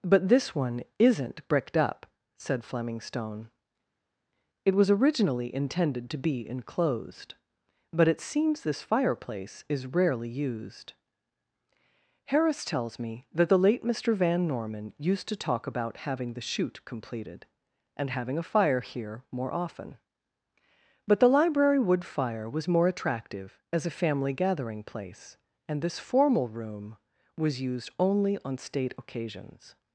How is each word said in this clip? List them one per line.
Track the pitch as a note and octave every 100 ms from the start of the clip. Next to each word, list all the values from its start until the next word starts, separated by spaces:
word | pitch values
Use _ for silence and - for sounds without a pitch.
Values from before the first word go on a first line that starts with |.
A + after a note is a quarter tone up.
"But | F3+ F#3+ F#3
this | B3+ -
one | D3+ B2+ A#2+ - _
isn't | B3 F3 B2+ - _
bricked | C#3+ - D#3+
up," | C3+ - - _ _
said | _ - B2+
Fleming | - B2 A#2 A2+
Stone. | - B2 A2 G#2+ A2+ _ _ _ _ _ _ _ _ _ _ _
"It | G3
was | F#3+ G3
originally | G3+ C#4 D4 G3 B2 A#2+
intended | C3+ C#3 F3 E3 B2 B2
to | C#3+
be | D#3 B2+ -
enclosed; | B2+ - - E3 A#2 - - - - _ _ _ _ _
but | E3 D#3+
it | D#3+
seems | - D4 D#4 D4+
this | D#3 D3
fireplace | - A#3+ A3+ A#2+ - G#2 F#2+ - -
is | C#3+ C3
rarely | E3 F3+ A#2+ A#2
used. | B2 C#3+ A2+ G#2+ - - _ _ _ _ _ _ _ _ _ _ _ _ _
Harris | - C#4+ E4 C#4+
tells | - C#3+ A#2 -
me | A#2 A2+ _
that | D#3 E3+
the | F#3
late | F#3+ A#3+
Mister | A#3 A3+ -
Van | G#3 F3 F3
Norman | E3+ B2+ A2 G#2+ G#2 -
used | D3+ G3 -
to | G3+
talk | - A#2+ -
about | A#2+ A#2 -
having | - B2+ A#2+
the | A#2
chute | - - - -
completed, | - A#2 - A#2 G#2 F2 - _ _ _ _
and | - C#3
having | B2+ A#2+ D3
a | E3
fire | G#3+ F3 B2+
here | - B2+ G#2+ A2+ _
more | B2 B2+
often. | E3+ F3 - G2 - _ _ _ _ _ _ _ _ _ _ -
But | G3+
the | B3
library | C4+ E4+ C#4+ C#4+ C#4+
wood | G3 F3+
fire | - - B2+ A2+ A2
was | D3 E3
more | E3+ F3
attractive | F3+ D#3+ A#2 - G2 F#2+ _ _
as | E3+ D#3+
a | -
family | E3 C#3 C3+
gathering | C3+ F#3 E3+ A#2 G#2+
place, | G#2 A2+ F#2+ F2+ - - _ _ -
and | D3+
this | E3 -
formal | - B3+ D4 G#3+ A#2+
room | A2 A2 G#2 G#2 G#2+ _ _ _ -
was | D#3 C3
used | C3 B2 - -
only | F#3+ G3+ G3 G3+
on | C3+ C3
state | - C#3+ B2+ -
occasions. | - A#2+ A2+ F#2+ - - - _ _